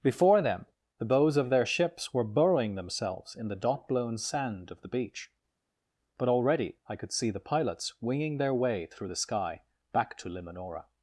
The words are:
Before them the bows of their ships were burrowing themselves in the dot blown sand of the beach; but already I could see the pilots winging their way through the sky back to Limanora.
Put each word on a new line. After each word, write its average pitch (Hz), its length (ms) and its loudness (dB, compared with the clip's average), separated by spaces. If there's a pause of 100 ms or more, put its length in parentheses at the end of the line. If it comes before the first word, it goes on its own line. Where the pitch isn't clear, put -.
Before 185 380 6
them 104 240 -2 (320)
the 120 80 -4
bows 139 320 4
of 127 140 2
their 127 140 6
ships - 460 -2
were 127 120 0
burrowing 123 500 2
themselves 92 640 -6
in 110 140 -8
the 101 60 -4
dot 117 320 -2
blown 120 300 0
sand 110 540 -6
of 92 100 -14
the - 60 -14
beach; - 440 -6 (880)
but 127 100 2
already 123 480 2 (120)
I 107 80 -6
could - 160 -10
see 113 180 0
the 98 100 -6
pilots - 600 -4
winging 143 380 -2
their 139 160 2
way 117 320 0
through - 220 -10
the 90 80 -8
sky 90 460 -4 (320)
back 117 260 -2
to - 100 -10
Limanora. 87 560 -10 (180)